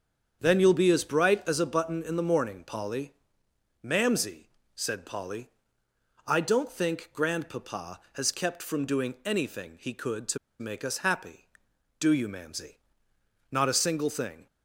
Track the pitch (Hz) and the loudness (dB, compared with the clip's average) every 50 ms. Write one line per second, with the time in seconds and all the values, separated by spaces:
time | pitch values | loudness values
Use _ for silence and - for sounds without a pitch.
0 | _ _ _ _ _ _ _ _ 135 160 185 190 190 190 180 175 185 180 170 156 | _ _ _ _ _ _ _ _ 4 4 6 8 8 6 8 8 6 6 6 4
1 | - - 139 151 170 185 202 202 - 165 151 139 170 139 117 160 160 165 165 165 | 2 0 2 4 4 4 4 2 2 -2 0 0 0 0 0 0 0 0 -4 -6
2 | 156 156 165 170 170 170 170 156 127 110 95 92 85 - - 110 104 104 113 131 | -4 -2 -2 -2 2 2 2 2 2 0 -6 -12 -12 -8 -8 -6 -6 -4 -6 -6
3 | 143 139 _ _ _ _ _ _ _ _ _ _ _ _ _ _ - 123 151 196 | -8 -10 _ _ _ _ _ _ _ _ _ _ _ _ _ _ -6 -2 0 0
4 | 233 247 233 - - 107 85 78 _ _ _ _ _ _ _ - - - 110 98 | 2 2 2 0 -2 -4 -8 -14 _ _ _ _ _ _ _ -8 -4 -4 -4 -6
5 | 90 - - 104 92 92 101 113 127 _ _ _ _ _ _ _ _ _ _ _ | -8 -10 -10 -8 -8 -6 -8 -10 -10 _ _ _ _ _ _ _ _ _ _ _
6 | _ _ _ _ _ - 147 165 165 165 214 247 294 285 - - 180 170 165 - | _ _ _ _ _ 0 0 0 2 2 2 2 2 -2 -4 -4 -2 -2 -2 -4
7 | - - _ - 151 160 170 165 147 - - 120 - - - 98 85 85 92 - | -8 -16 _ -2 0 0 0 -2 -6 -6 -10 -10 -8 -6 -8 -8 -8 -10 -16 -16
8 | _ _ _ - 135 - - - 180 175 175 - - - 160 147 139 131 139 135 | _ _ _ -4 -4 -4 -2 0 -4 -4 -4 -4 -8 -4 -2 -2 0 0 0 0
9 | 131 123 123 _ _ 202 214 196 139 110 - - 92 82 82 85 - 131 117 - | 0 -2 -6 _ _ -2 0 0 -2 -2 -6 -10 -12 -12 -16 -10 -10 -8 -8 -6
10 | - 127 113 107 120 - - - _ _ _ - 117 110 107 - - 131 - - | -4 -4 -4 -4 -4 -4 -6 -6 _ _ _ -10 -8 -8 -8 -6 -6 -6 -6 -2
11 | - 190 180 - - 90 82 - _ _ _ _ _ _ _ _ _ _ _ _ | 0 0 0 0 -4 -18 -20 -20 _ _ _ _ _ _ _ _ _ _ _ _
12 | - 156 156 139 117 104 98 92 85 80 80 - 82 - - _ _ _ _ _ | 2 4 4 4 0 -4 -6 -10 -12 -12 -12 -12 -12 -12 -20 _ _ _ _ _
13 | _ _ _ _ _ _ _ _ _ _ - 135 139 131 127 - - 175 165 151 | _ _ _ _ _ _ _ _ _ _ 0 2 2 4 4 2 2 2 0 0
14 | 151 147 - - 127 98 80 82 - _ _ _ | -2 -2 -2 -2 -4 -6 -8 -14 -20 _ _ _